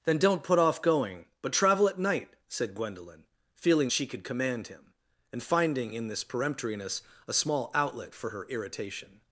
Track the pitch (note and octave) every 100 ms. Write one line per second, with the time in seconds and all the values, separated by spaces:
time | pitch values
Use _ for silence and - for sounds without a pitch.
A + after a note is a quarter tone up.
0 | - D#3 G3 F#3 - F3 E3 - E3 D#3
1 | G#2+ F2+ - _ - - G3 G3 G3+ F#3
2 | G3 E3 - _ _ - A2+ G2 A2 F#2
3 | F2 D#2+ _ _ _ _ E3+ D#3+ C3 -
4 | C3+ A2 - B2 C3 A#2+ F#2+ D#2 _ _
5 | _ _ _ B2 - E3+ E3 C3+ A2+ A2+
6 | A2+ G#2 - A#2+ C#3 C#3 A#2 G#2+ F#2+ -
7 | - - - A#2 D3 D3 A#2 D3 C#3+ A#2+
8 | F2+ - A2 G2+ F2+ B2+ G2 - G2 -
9 | - - _